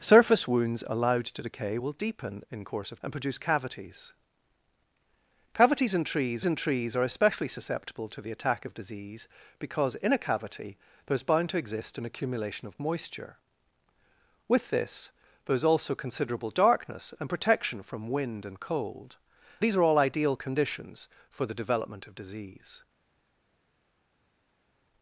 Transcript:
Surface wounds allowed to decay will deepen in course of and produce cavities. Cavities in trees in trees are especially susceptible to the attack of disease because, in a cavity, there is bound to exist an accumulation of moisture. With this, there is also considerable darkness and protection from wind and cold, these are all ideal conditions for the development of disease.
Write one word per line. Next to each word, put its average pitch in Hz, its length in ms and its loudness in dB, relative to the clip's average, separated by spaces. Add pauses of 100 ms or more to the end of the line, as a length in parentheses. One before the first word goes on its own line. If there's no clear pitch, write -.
Surface 226 440 8
wounds 120 400 2
allowed 120 380 2
to - 180 -10
decay 110 340 -4
will 123 160 -4
deepen 113 580 -6
in 107 140 -8
course 101 260 -6
of - 120 -14
and 135 100 -6
produce 135 240 -4
cavities. 127 760 -4 (1400)
Cavities 247 400 6
in 175 100 2
trees 123 440 0
in 175 100 2
trees 123 440 0
are 127 60 4
especially 165 440 2
susceptible - 640 -6
to - 120 -12
the 107 120 -6
attack 120 320 0
of 117 80 -8
disease 104 520 -12 (360)
because, 139 340 0
in 214 160 0
a 269 60 4
cavity, 107 580 -4 (320)
there 143 80 2
is 123 80 -2
bound 165 260 4
to 190 80 -2
exist 110 400 -4
an 117 80 -4
accumulation 117 640 -4
of 101 100 -14
moisture. 156 600 -6 (1120)
With 240 200 4
this, - 420 -2 (340)
there 139 100 2
is 123 80 -2
also 156 320 4
considerable 120 540 -4
darkness - 720 2
and 139 80 -6
protection 175 540 0
from 113 280 -8
wind 120 340 -4
and 98 140 -10
cold, 113 560 -6 (480)
these 220 120 0
are 185 80 6
all 156 140 6
ideal 139 400 4
conditions - 720 -4 (220)
for 131 160 -4
the 104 80 -8
development 110 500 -2
of 107 80 -20
disease. 98 680 -12 (2250)